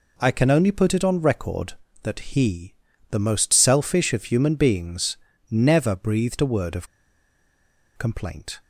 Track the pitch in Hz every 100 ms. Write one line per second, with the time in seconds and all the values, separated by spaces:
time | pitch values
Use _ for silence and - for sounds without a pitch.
0 | _ _ 127 - 131 147 196 202 185 185
1 | 190 185 156 - - 87 87 - _ -
2 | 110 - - 139 120 87 87 _ _ _
3 | _ 110 107 104 - - - 139 - 180
4 | - 113 - 120 147 151 147 95 85 85
5 | - - _ _ _ 113 127 160 120 95
6 | 110 110 117 - 143 110 85 87 - _
7 | _ _ _ _ _ _ _ _ _ _
8 | 120 - 90 76 - -